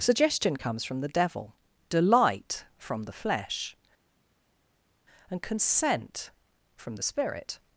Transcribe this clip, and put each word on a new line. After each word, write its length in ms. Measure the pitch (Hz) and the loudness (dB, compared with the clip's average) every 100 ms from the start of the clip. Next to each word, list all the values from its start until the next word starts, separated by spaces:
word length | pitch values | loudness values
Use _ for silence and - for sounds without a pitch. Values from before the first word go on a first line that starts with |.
Suggestion 560 | - 240 302 - 196 | 4 4 4 4 0
comes 300 | 139 123 113 | 0 -4 -4
from 160 | - 131 | -6 -4
the 80 | 143 | -2
Devil, 480 | - 175 110 107 _ _ _ _ | 0 0 -2 -12 _ _ _ _
delight 760 | 165 180 240 185 101 - - - _ | 2 6 6 6 2 -8 -12 -12 _
from 260 | - 110 | -6 -6
the 80 | 107 | -6
flesh, 640 | - 220 135 95 - - - _ _ _ _ _ _ _ _ _ _ _ _ _ - _ | -6 -4 -2 -4 -8 -8 -12 _ _ _ _ _ _ _ _ _ _ _ _ _ -20 _
and 140 | 180 | -8
consent 880 | - 220 - - 311 151 110 - - _ _ _ _ _ | -4 -2 0 2 2 0 -4 -14 -14 _ _ _ _ _
from 220 | - 107 | -12 -6
the 60 | |
spirit. 580 | - - 233 - - - _ | -4 -2 -4 -6 -12 -16 _